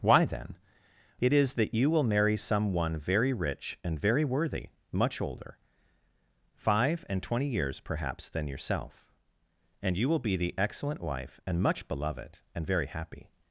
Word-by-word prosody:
"Why, - - +8
then, - - -8 0.6
it 125 +1 +4
is 140 -3 +5
that 110 0 +1
you 125 +6 +4
will 160 -2 +4
marry 105 -2 +4
some 105 -2 +2
one 80 -2 0
very 100 - +2
rich 75 - -3
and 80 -3 -3
very 120 - +3
worthy, 145 +4 -1 0.2
much - - +1
older - - -7 1.0
five 135 - +2
and 95 -1 -2
twenty 125 +4 -1
years, 75 - -1
perhaps 75 -5 -5
than 80 -2 -3
yourself. 70 -1 -4 0.7
And 95 -3 0
you 120 +6 +2
will 160 +1 +3
be 105 -6 0
the 90 0 -1
excellent 145 +9 0
wife, 70 -6 -6
and 85 -2 0
much - - +1
beloved, 75 +2 -5 0.2
and 80 -2 -5
very 90 -6 +2
happy." 80 +3 -10
100 Hz, 165 wpm, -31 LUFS, 80-125 Hz, 1.0 s, Why